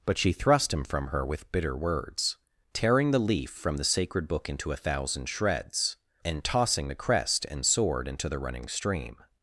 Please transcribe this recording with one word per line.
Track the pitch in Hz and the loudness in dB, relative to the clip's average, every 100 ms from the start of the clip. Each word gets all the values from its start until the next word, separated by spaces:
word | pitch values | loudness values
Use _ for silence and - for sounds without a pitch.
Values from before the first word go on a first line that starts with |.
But | - 95 | 0 2
she | 95 | 2
thrust | - 131 143 - | 4 4 4 4
him | 80 | -2
from | 69 76 69 | 0 -2 -2
her | 71 | -2
with | 65 76 - | -2 -4 -2
bitter | 90 80 | -2 -2
words, | 65 85 80 - - - - _ _ _ | -2 -2 -2 -4 -4 -4 -4 _ _ _
tearing | - 110 127 147 | 0 4 6 6
the | 135 | 4
leaf | 107 95 64 | 4 2 0
from | - 87 71 | -4 -2 0
the | |
sacred | 71 - 90 95 78 | 0 0 0 -2 0
Book | 78 - | -2 -2
into | 71 80 | -6 -4
a | 71 | -4
thousand | 80 69 67 71 62 | -2 -2 -2 -4 -6
shreds, | - 104 78 - - - - _ _ | 0 0 0 -4 -4 -4 -6 _ _
and | 87 78 | -4 -2
tossing | - 123 117 - 69 | 0 2 2 0 -2
the | 69 | -4
crest | - 110 - - - | 2 2 2 -2 -4
and | 73 65 | -2 0
sword | - 98 65 64 | 2 2 0 -4
into | 69 78 | -6 -4
the | 73 | -4
running | 65 62 60 | -4 -6 -8
stream. | - 104 90 58 55 - _ | -4 -2 -4 -6 -14 -20 _